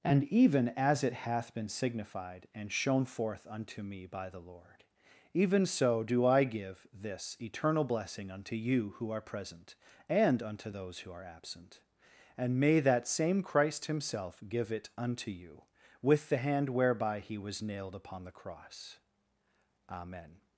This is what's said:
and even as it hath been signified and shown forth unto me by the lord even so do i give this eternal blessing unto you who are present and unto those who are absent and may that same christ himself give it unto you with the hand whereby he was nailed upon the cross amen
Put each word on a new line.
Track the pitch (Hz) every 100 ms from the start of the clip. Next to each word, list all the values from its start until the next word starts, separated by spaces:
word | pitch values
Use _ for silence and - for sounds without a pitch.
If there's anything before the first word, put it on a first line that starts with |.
and | - 143
even | 139 220 254 139 120
as | 131 135 143
it | 127
hath | 117 117 117 117
been | 117 107
signified | - 127 117 104 101 90 90 -
and | 110 104
shown | - 135 135
forth | 127 - 110 98 -
unto | 110 107 -
me | 101 98
by | 92 95 95
the | 90
lord | 87 87 87 - _ _ _ - _
even | 165 190 196
so | 185 - 127 113
do | 110 123
i | 123 135
give | 131 110 95 95 _
this | 98 104 95 - -
eternal | 113 - 156 160
blessing | 131 117 101 - 98
unto | 95 98
you | 113 113 127 104 -
who | 110
are | 110
present | - 104 95 85 90 - - - -
and | 175 208 123
unto | 107 104 113
those | 98 92 87
who | 95
are | 87
absent | 92 82 - 82 92 - _ _ _ - - -
and | 123 127
may | 143 160
that | 135 123 -
same | - 160 196
christ | 185 147 151 151 -
himself | 156 - 110 90 - 104
give | 117 107
it | 110 - -
unto | 120 120 -
you | 92 87 71 _ _ _ _
with | 127 147 -
the | 135
hand | 139 143 139
whereby | 123 127 110 110 104
he | 104 107
was | 101 98
nailed | 107 101 95
upon | 95 - 92
the | 90
cross | - 98 80 - - - - _ _ _ _ _ _ _ _ -
amen | 92 87 90 80 82 _